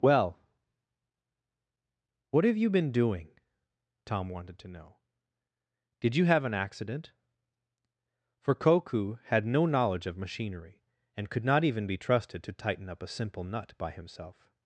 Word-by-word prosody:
"Well, - - +5 1.9
what - - +5
have 230 0 +5
you 225 0 +3
been 175 -7 +3
doing?" 115 -9 +1 0.8
Tom 95 -2 -4
wanted 90 0 -12
to 95 - -17
know. 85 -3 -18 1.0
"Did 120 +2 +1
you 180 +2 +5
have 165 -4 +6
an 125 -5 -2
accident?" 110 +9 -6 1.3
For 140 +3 +1
Koku 120 - +3
had 110 -3 +2
no 145 +9 +3
knowledge 120 - +1
of 95 -1 -7
machinery, 95 -1 -8 0.3
and 105 -2 -7
could 125 -1 -4
not 140 +4 +5
even 115 -10 +1
be 95 -1 -3
trusted 120 +2 0
to - - -9
tighten 95 -1 -5
up 85 0 -12
a - - -9
simple 100 -4 -7
nut 90 - -8
by - - -6
himself. - - -16
110 Hz, 145 wpm, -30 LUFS, 95-140 Hz, 1.9 s, have